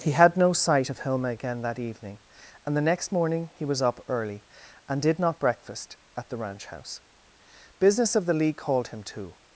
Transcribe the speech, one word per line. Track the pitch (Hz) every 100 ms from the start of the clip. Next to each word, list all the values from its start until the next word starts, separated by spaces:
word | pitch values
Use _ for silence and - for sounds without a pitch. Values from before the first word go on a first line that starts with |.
He | 160
had | 139 175
no | 185 180
sight | 175 - 143 131
of | 135
Hilma | 139 131 127
again | 117 127 120
that | 120 120
evening, | 117 110 101 104 _ - - -
and | -
the | 147
next | 151 175 -
morning | 185 160 165 165
he | -
was | 143 135
up | 127 - -
early | 123 107 104 _ - - - -
and | 139
did | 151 160
not | 175 160
breakfast | 131 120 - 110 - - _ -
at | -
the | 117
ranch | 107 101 -
house. | 76 - - _ _ _ _ - - - _
Business | 196 208 226
of | 214
the | 175
League | 156 156 147
called | - 131 120
him | 110
to | 107 - 92 - _